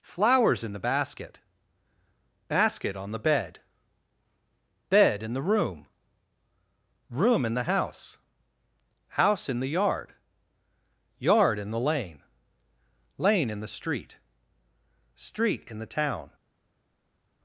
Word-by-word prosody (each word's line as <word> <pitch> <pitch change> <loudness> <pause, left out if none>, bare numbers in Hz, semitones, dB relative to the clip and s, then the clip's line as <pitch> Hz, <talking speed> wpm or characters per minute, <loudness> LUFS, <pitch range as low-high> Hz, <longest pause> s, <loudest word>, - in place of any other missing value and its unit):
Flowers 230 - +3
in 110 -3 -6
the 100 - -8
basket, - - -3 1.1
Basket 100 - +1
on 100 +2 -8
the 110 - -5
bed, 150 +4 0 1.3
Bed 105 +1 +5
in 110 +2 -5
the 135 +2 -3
room, 140 - 0 1.2
Room 200 - +2
in 115 - -2
the 125 +1 -1
house. - - -2 1.0
House 205 -7 +2
in 125 -2 -2
the 135 +5 -3
yard. 200 +2 0 1.0
Yard 105 - +4
in 105 +1 -7
the 115 - -2
lane. 120 - -2 0.9
Lane 190 - +3
in 105 -1 -6
the 105 - -7
street. - - -5 1.0
Street 225 - -3
in 110 -2 -10
the 110 - -10
town. 145 - -2
125 Hz, 110 wpm, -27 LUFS, -, 1.3 s, Bed